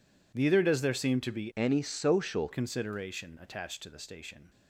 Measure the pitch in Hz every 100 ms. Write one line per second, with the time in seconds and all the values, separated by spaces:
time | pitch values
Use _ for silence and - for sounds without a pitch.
0 | _ _ _ 123 143 190 170 143 135 123
1 | 135 127 123 113 107 - 123 143 143 -
2 | 147 185 - 92 76 - 120 123 107 104
3 | 95 - 90 82 90 98 87 - 85 73
4 | - 87 78 76 - _